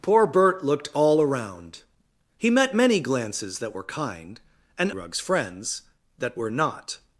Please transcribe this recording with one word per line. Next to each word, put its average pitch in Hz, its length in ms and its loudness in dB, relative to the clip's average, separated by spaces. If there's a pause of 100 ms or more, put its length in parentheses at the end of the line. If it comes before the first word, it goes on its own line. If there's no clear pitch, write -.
Poor 220 240 6
Bert 185 400 4
looked 139 280 -2
all 151 280 4
around. 104 640 -4 (540)
He 226 120 2
met 262 240 2
many 233 260 4
glances 113 600 -4
that 110 160 -8
were 95 80 -10
kind, 98 560 -10 (380)
and 185 140 -2
Rugg's 87 300 -10
friends, 113 640 -4 (360)
that 123 180 -6
were 113 140 -4
not. 131 480 -4 (220)